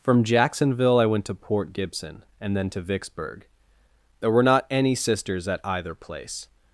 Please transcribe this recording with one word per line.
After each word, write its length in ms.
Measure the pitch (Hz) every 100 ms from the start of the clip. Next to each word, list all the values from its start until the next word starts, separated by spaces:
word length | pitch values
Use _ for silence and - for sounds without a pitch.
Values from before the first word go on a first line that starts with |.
From 200 | - 123
Jacksonville 760 | 110 117 131 - 143 123 127 123
I 60 |
went 200 | 113 110
to 100 | 101
Port 380 | 98 - 104 92
Gibson, 500 | 92 92 - 78 95 _ _
and 160 | 104 98
then 140 | 95
to 100 | 98
Vicksburg. 640 | 87 95 - - 78 - _ _ _ _ _ _ _ _
There 100 | 110
were 120 | 117
not 220 | 127 131 -
any 260 | 135 135 127
Sisters 520 | - 107 - 92 87
at 120 | 90
either 300 | 98 92 85
place. 540 | 78 - 76 - - - _ _